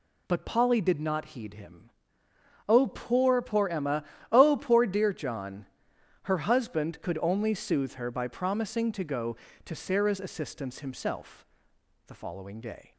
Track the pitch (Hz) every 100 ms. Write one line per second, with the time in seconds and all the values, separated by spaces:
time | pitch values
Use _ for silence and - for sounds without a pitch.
0 | _ _ _ 175 - 226 247 240 175 151
1 | 156 151 - 131 107 101 87 85 107 _
2 | _ _ _ _ _ _ - 233 262 -
3 | - 247 262 254 247 208 196 165 143 147
4 | - - - 240 302 285 - 233 240 196
5 | 214 175 135 113 98 98 104 _ _ _
6 | _ _ - 180 151 254 233 160 156 160
7 | - 156 160 196 214 208 - 156 131 -
8 | 123 127 123 - 185 208 220 233 233 202
9 | 156 131 117 117 - - - 156 - 190
10 | 208 196 185 - 147 - 131 - 139 127
11 | 202 117 - - _ _ _ _ _ _
12 | _ - 98 92 95 107 113 78 -